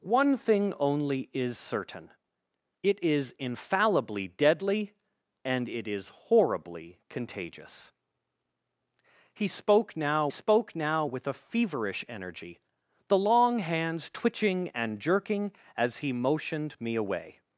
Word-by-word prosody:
One 270 +7 +4
thing 205 -5 +2
only 140 -1 0
is 125 -4 -3
certain. - - -6 0.7
It 200 +1 +2
is 145 -6 +1
infallibly 125 - 0
deadly, 195 - +2 0.5
and 130 -2 -1
it 115 -2 -6
is 100 -2 -5
horribly 85 - +1
contagious." 95 -7 -9 1.4
He 210 - -2
spoke 205 +3 +3
now 150 -1 +1
spoke 215 - +2
now 155 -1 0
with 130 -1 -6
a 140 - -1
feverish 140 - -2
energy, 90 -6 -11 0.5
the 195 -1 +6
long 240 +4 +5
hands 165 -3 -2
twitching 210 -6 0
and 115 -3 -4
jerking 200 +4 0 0.3
as 120 0 0
he 140 -3 -3
motioned 150 +4 -2
me 115 0 -3
away. 105 -3 -4
150 Hz, 115 wpm, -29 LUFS, -, 1.4 s, the